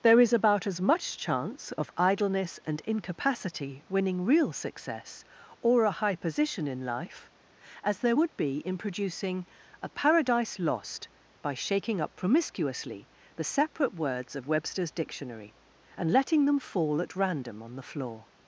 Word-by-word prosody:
There 230 +1 +10
is 245 -1 +6
about 210 -4 +5
as 185 -3 -3
much 300 - +3
chance - - -3
of - - -4
idleness 190 0 +2
and 155 0 -3
incapacity 180 - -3
winning 190 -2 0
real 305 +8 +5
success - - -8 0.4
or 235 0 +6
a 210 - +4
high 205 0 0
position 175 - -1
in 130 -1 -5
life, 120 -1 -6 0.5
as 205 -1 0
there 235 -1 +3
would 320 +6 +2
be 140 0 -1
in 185 +4 -4
producing 185 -1 -3 0.4
a - - -5
"Paradise 250 - +3
Lost" 140 - -3 0.3
by 145 -1 -2
shaking 200 - -1
up 150 - -3
promiscuously 265 - -1 0.3
the - - -3
separate 290 -4 +1
words 135 -5 -3
of 135 -2 -7
Webster's 155 +3 -1
Dictionary, 120 - -7 0.4
and 165 -2 0
letting 285 +3 +5
them 285 0 +4
fall 160 - 0
at 180 - -8
random 140 - -2
on 115 +2 -13
the 130 -1 -11
floor. 115 -6 -7
185 Hz, 155 wpm, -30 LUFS, 150-230 Hz, 0.5 s, There